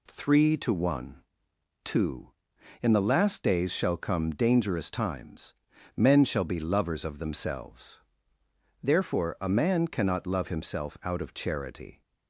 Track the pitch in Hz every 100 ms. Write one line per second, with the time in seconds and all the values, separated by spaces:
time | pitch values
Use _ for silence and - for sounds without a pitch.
0 | - - - 147 151 156 - 90 87 69
1 | 67 65 _ _ _ _ _ _ - 123
2 | 87 65 - _ _ _ - - 120 107
3 | 101 143 202 - 113 90 92 - 95 87
4 | - 87 80 76 117 123 104 85 - -
5 | 104 67 57 - - _ _ _ - -
6 | 123 143 135 110 85 87 80 101 85 78
7 | 80 73 78 76 - 67 57 - - -
8 | _ _ _ _ _ _ _ _ - 165
9 | 190 107 85 - 95 104 165 180 165 -
10 | 98 92 90 92 87 80 - 82 73 -
11 | 90 87 76 - - 76 67 - 50 -
12 | _ _